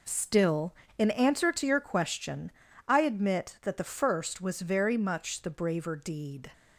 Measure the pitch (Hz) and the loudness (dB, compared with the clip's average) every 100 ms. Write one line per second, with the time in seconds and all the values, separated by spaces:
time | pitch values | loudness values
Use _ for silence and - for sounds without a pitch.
0 | - - - 208 185 151 170 - - - | -6 -6 2 4 4 2 -2 -10 -18 0
1 | 214 - 254 285 339 339 269 277 285 190 | 2 4 2 4 0 2 2 0 2 -2
2 | 160 - - 139 165 _ _ - - 277 | -2 -4 -6 -8 -10 _ _ -16 2 4
3 | 311 208 202 185 - - - - 165 - | 4 2 0 0 -4 -8 -6 -6 -8 0
4 | - 165 156 - 185 180 175 190 208 240 | 0 0 -4 -6 -6 -6 -2 0 2 0
5 | 202 165 - - 175 147 170 165 160 156 | -2 -4 -6 -8 -8 -4 -2 -2 -4 -8
6 | 175 151 147 139 127 - _ | -8 -8 -8 -10 -16 -20 _